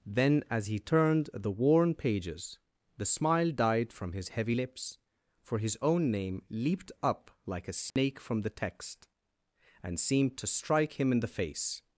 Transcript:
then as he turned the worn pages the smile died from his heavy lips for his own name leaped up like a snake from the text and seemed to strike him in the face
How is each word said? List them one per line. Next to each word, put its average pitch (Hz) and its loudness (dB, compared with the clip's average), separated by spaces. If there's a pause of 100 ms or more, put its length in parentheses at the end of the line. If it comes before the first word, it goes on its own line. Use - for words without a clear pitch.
then 131 4
as 113 -2
he 104 -2
turned 160 4
the 104 -2
worn 156 4
pages 87 -4 (400)
the 104 -4
smile 165 2
died 117 2
from 90 -8
his 95 -6
heavy 113 -2
lips - -4 (460)
for 113 -4
his 107 -2
own 160 2
name 95 -2
leaped 127 -2 (120)
up - -2 (140)
like 90 -6
a 95 -6
snake - -2
from 113 -2
the 104 -2
text - -10 (720)
and 87 -4
seemed 135 2
to - -8
strike - 0
him 135 2
in 120 4
the 117 -2
face - -6 (160)